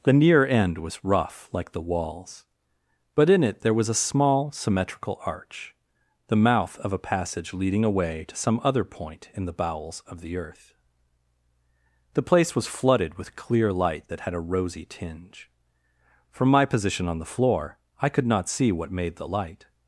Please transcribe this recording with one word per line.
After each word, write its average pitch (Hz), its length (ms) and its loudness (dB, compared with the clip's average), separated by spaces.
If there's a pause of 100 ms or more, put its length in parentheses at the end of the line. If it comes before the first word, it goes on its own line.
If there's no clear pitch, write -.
The 131 100 6
near 151 320 8
end 101 340 2
was 80 240 -10
rough 95 480 0
like 87 220 -6
the 85 80 -6
walls; 85 640 -6 (680)
but 151 160 4
in 190 140 6
it 104 180 0
there 113 120 2
was 110 140 2
a 113 200 0
small, 139 440 2
symmetrical - 760 -2
arch, - 480 -10 (520)
the 113 80 0
mouth 110 440 2
of 107 120 -4
a 95 140 -4
passage 90 480 -6
leading 95 320 0
away 85 420 -2
to - 80 -18
some 117 280 -2
other 135 200 0
point - 520 -12
in 95 100 -4
the 85 80 -8
bowels 82 540 -6
of 85 140 -16
the 82 160 -8
earth. 80 360 -14 (1400)
The 143 80 0
place - 320 2
was 117 100 0
flooded 120 540 0
with - 160 -12
clear 113 360 0
light 87 380 -2
that - 140 -8
had 90 120 -6
a 87 60 -4
rosy 87 460 -4
tinge. - 680 -14 (800)
From - 160 0
my 139 180 6
position 98 440 -2
on 82 100 -4
the 80 140 -12
floor 104 440 0 (220)
I 143 100 0
could 127 180 0
not 113 220 2
see 127 220 2
what 82 220 -4
made 87 240 -4
the 78 100 -10
light. 92 400 -8 (220)